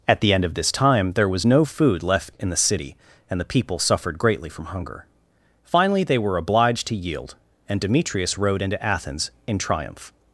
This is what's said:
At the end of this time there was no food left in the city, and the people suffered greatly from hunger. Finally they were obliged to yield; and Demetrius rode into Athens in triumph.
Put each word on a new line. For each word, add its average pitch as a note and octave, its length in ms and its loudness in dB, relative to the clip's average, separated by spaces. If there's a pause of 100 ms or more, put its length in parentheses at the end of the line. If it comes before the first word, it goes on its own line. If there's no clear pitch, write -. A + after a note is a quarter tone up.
At A2 140 2
the G2+ 120 4
end F#2 120 2
of E2 100 -6
this E2 160 -2
time A2+ 420 2
there G2+ 160 2
was F#2 160 -2
no C3+ 220 6
food G#2+ 380 0
left F#2+ 360 0
in F#2+ 100 -4
the E2+ 60 -4
city, D#2 400 -2 (340)
and F2 100 -2
the E2+ 60 -4
people G2 340 0
suffered F2+ 380 0
greatly G#2+ 320 0
from - 160 -12
hunger. - 400 -10 (580)
Finally F#3+ 400 2
they C#3+ 140 2
were G2+ 200 0
obliged A2+ 500 2
to A2+ 80 -4
yield; D#2+ 400 -8 (320)
and G2+ 120 0
Demetrius G2+ 580 0
rode G2 240 0
into G2 220 -2
Athens D#2+ 480 -4 (140)
in G#2 120 -2
triumph. D2+ 540 -4 (220)